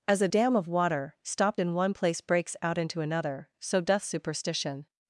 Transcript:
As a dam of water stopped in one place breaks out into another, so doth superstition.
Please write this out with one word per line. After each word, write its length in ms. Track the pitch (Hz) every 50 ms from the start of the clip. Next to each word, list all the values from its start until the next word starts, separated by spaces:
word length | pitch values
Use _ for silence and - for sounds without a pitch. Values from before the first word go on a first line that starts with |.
| _
As 140 | - 202 190
a 60 | 202
dam 300 | 175 175 208 233 254 254
of 120 | 214 170
water 480 | 170 170 175 175 170 160 143 139 147 _ _ _
stopped 380 | - - - 202 202 220 -
in 140 | 180 175 170
one 200 | 175 185 196
place 300 | 196 - - 170 170 -
breaks 340 | _ - 175 175 170 - - -
out 160 | - 170 170
into 240 | 175 165 160 - 165
another, 480 | 156 151 160 165 160 147 135 139 147 _ _ _
so 220 | - - - 185
doth 220 | 170 - 196 202 -
superstition. 840 | - - 160 - 165 151 - - 175 160 - - 151 139 139 151 _ _ _ _